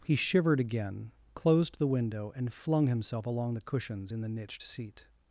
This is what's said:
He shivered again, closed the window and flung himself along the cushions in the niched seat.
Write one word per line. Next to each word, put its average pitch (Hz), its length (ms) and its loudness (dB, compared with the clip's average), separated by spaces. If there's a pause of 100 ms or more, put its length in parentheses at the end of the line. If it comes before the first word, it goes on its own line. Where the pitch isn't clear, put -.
He 156 120 2
shivered 160 440 4
again, 110 520 -4 (240)
closed 160 420 4
the 143 140 2
window 107 440 -2
and 123 180 -4
flung 156 340 2
himself 117 400 -2
along 120 260 -2
the 113 80 -4
cushions 104 520 -6
in 113 100 -6
the 110 80 -4
niched 110 340 -8
seat. - 460 -12 (240)